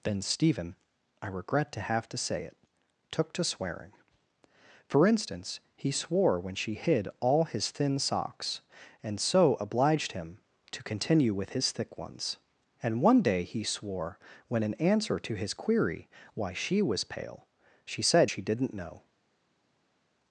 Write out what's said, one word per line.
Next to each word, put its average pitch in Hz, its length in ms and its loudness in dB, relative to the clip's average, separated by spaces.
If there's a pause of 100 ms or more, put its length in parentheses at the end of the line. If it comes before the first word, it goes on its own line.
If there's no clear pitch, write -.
Then 101 200 -2
Stephen 95 520 0 (460)
(I - 60 -6
regret 98 460 -2
to - 60 -8
have 110 300 -2
to 127 80 -8
say 82 240 -4
it) - 160 -12 (540)
took - 220 -2
to 180 100 -4
swearing. - 480 -6 (960)
For 143 180 6
instance, 202 540 0 (160)
he - 160 -2
swore 160 480 2
when 92 160 -6
she - 180 -4
hid 113 340 0 (120)
all 143 240 2
his 123 260 -4
thin 139 300 0
socks - 600 -4 (420)
and 104 160 -6
so 165 400 4
obliged 131 540 2
him 85 260 -10 (320)
to - 100 -12
continue 117 540 2
with 95 160 -4
his - 200 -2
thick - 280 -8
ones. 76 380 -10 (440)
And 117 220 0
one 240 180 8
day 95 220 2
he 104 200 -6
swore 92 540 -6 (300)
when, 113 160 0
in 107 120 0
answer 107 440 2
to - 160 -6
his 98 180 -6
query 113 540 -2 (240)
why 92 220 -6
she 190 260 -2
was 117 240 0
pale, - 420 -12 (380)
she - 160 -10
said 139 320 6
she - 140 -4
didn't 113 320 -2
know. 85 300 -12 (1300)